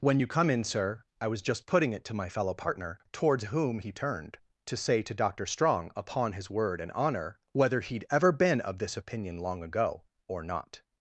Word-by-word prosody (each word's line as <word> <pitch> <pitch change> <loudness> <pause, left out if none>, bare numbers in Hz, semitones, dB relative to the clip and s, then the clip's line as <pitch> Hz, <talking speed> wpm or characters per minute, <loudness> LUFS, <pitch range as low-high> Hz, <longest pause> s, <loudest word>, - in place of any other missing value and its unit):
When 140 0 +6
you 130 -3 +3
come 165 0 +4
in, 120 -4 +3
sir, 105 +1 -1 0.2
I 110 - -1
was 110 -2 -2
just 120 +4 -1
putting 165 - +4
it 105 - -7
to 115 - -7
my 95 -3 -3
fellow 95 -1 -1
partner,' 90 +1 -4
towards 140 -8 +3
whom 125 -1 0
he 105 -1 -8
turned, - - -5 0.3
'to - - -3
say - - +3
to - - -7
Doctor - - 0
Strong - - +2
upon 115 -4 -2
his 95 +1 -9
word 105 -4 0
and - - -8
honour, - - -1
whether 130 -2 +4
he'd 115 -5 -6
ever 180 +6 +7
been 165 -4 +4
of 95 -4 -5
this - - -3
opinion 95 -7 -7
long 90 0 -4
ago, 80 - -1 0.2
or 90 -3 -5
not. 90 +2 -7
110 Hz, 215 wpm, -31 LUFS, 95-135 Hz, 0.3 s, ever